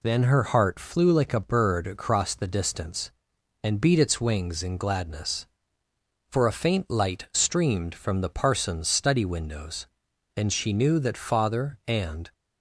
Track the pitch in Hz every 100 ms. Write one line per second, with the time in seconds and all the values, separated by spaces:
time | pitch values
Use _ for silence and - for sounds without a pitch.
0 | 113 120 123 139 113 123 98 - - 170
1 | 175 165 131 113 - 120 107 87 85 98
2 | - 107 92 - 95 98 92 - 82 -
3 | - _ _ _ _ _ 110 104 156 170
4 | 147 - 117 104 87 82 92 90 98 95
5 | 85 76 - - - _ _ _ _ _
6 | _ _ _ 135 117 - 165 190 - 113
7 | 98 90 - - - 175 160 98 85 -
8 | - 95 90 - 135 127 - 87 - -
9 | 139 131 95 85 78 76 78 - - _
10 | _ _ _ - 107 - 113 104 139 160
11 | 123 101 - 113 110 113 143 - - 113
12 | 87 80 85 _ _ _